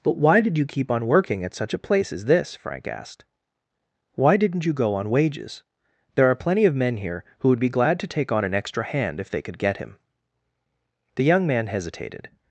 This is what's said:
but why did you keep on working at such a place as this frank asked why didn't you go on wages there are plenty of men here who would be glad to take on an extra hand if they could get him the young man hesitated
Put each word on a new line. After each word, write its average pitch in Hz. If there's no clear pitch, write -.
but -
why 160
did 208
you 147
keep 135
on 117
working 117
at 90
such -
a 180
place 196
as 92
this 160
frank -
asked -
why 143
didn't 185
you 165
go 113
on 101
wages 143
there 131
are 127
plenty 196
of 156
men 123
here 87
who 131
would 127
be 123
glad 123
to 190
take -
on 107
an 92
extra 101
hand 95
if 95
they 78
could 87
get 98
him 60
the 135
young 180
man 120
hesitated 92